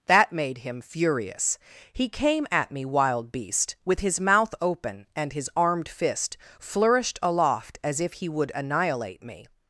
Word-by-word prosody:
"That 195 +1 +8
made 140 -6 -3
him 125 -1 -9
furious. 165 +5 0 0.3
He 255 0 -1
came 295 +5 +1
at 170 -5 +2
me 135 -1 -7
wild 130 -4 +1
beast, 120 -8 0
with 185 0 +1
his 185 -3 0
mouth 205 +3 +5
open 105 - -3
and 150 -2 -4
his 145 -3 -5
armed 170 -2 +2
fist - - -2 0.2
flourished 230 +4 +2
aloft 175 -1 +1
as 145 0 -1
if 175 0 -3
he 185 - -7
would 150 -4 -2
annihilate 140 - -2
me. - - -16
165 Hz, 160 wpm, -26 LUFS, 135-185 Hz, 0.3 s, That